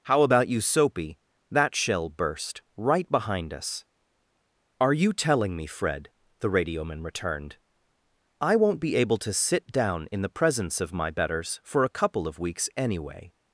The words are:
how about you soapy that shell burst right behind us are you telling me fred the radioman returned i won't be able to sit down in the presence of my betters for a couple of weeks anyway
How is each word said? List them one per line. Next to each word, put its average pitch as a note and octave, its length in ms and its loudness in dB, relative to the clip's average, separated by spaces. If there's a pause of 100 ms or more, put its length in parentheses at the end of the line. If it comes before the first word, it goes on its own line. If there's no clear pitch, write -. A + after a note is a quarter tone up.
how C#3 200 4
about B2+ 240 6
you A#2+ 140 0
soapy F2 580 0 (300)
that C#3+ 260 2
shell E2+ 340 0
burst D#2 520 -4 (140)
right D3 340 0
behind G2 420 -2
us - 320 -8 (960)
are C3+ 140 4
you F#3 180 2
telling A#2+ 440 2
me D#2+ 100 -6
fred D2+ 440 -4 (300)
the A2+ 80 -2
radioman D#2+ 560 0
returned D2+ 540 -6 (840)
i F3+ 160 2
won't G#3 240 4
be D3+ 160 0
able A2+ 220 4
to G2+ 160 -4
sit - 380 -2
down F#2 380 0
in G2+ 120 -4
the G2 80 -4
presence A#2 500 0
of F2 140 -4
my E2 160 -2
betters E2 540 -2
for C3+ 200 0
a B2+ 60 0
couple G#2 380 -2
of D#2 100 -8
weeks E2+ 380 -4
anyway F2+ 580 -4 (200)